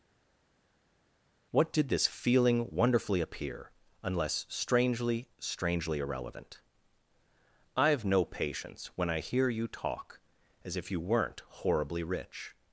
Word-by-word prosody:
What 160 0 +3
did 150 -3 +3
this - - +4
feeling 120 -1 +3
wonderfully 115 -6 +3
appear 80 - -6 0.3
unless 85 -5 -1
strangely 120 -1 +1
strangely 85 -3 -1
irrelevant? 65 -4 -7 1.1
"I've 145 -3 +4
no 95 -3 +4
patience 75 - -5
when 90 -1 0
I 80 -1 0
hear 130 - +1
you 115 -1 -1
talk - - -7 0.4
as 90 0 -6
if 90 +1 -5
you 90 -4 -1
weren't 115 +7 0
horribly 75 +3 -1
rich." 90 +2 -6
95 Hz, 115 wpm, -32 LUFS, 85-120 Hz, 1.1 s, this